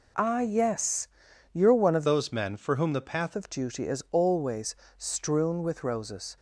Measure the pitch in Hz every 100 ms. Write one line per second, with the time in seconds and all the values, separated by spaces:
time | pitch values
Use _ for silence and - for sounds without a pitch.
0 | _ - 220 240 240 214 226 190 - -
1 | - _ - - _ 165 202 240 190 160
2 | 151 147 135 117 98 104 - 135 160 139
3 | 131 160 170 208 - - 127 - 117 135
4 | - 170 180 180 135 110 110 - - _
5 | - - - 151 160 170 165 156 131 113
6 | 107 98 - -